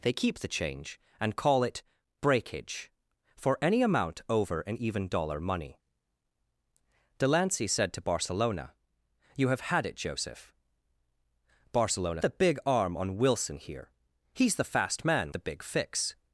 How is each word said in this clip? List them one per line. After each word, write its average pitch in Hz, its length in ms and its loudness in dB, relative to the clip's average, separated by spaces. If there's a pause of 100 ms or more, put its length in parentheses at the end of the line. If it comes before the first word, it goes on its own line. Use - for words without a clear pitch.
They 123 120 0
keep - 260 -2
the - 80 -6
change 71 520 -6 (200)
and 107 160 0
call 135 280 4
it 120 200 -4 (380)
"Breakage" - 720 0 (440)
for 135 260 0
any 208 200 4
amount 127 480 2
over 98 320 2
an 104 160 -6
even 107 300 -2
dollar 78 320 -2
money. 85 400 -4 (1400)
Delancey 151 500 2
said 95 260 0
to - 80 -10
Barcelona, 90 720 -2 (600)
"You 131 140 2
have 131 120 0
had 170 240 0
it, 82 100 -6
Joseph." - 580 -8 (1200)
Barcelona 92 520 2
the 160 80 2
big 165 360 2
arm 98 320 2
on 95 200 -2
Wilson 113 400 2
here. - 340 -12 (420)
He's 247 220 2
the - 100 0
fast - 400 -2
man 123 300 0
the - 60 -8
big - 240 -8
fix." - 540 -4 (180)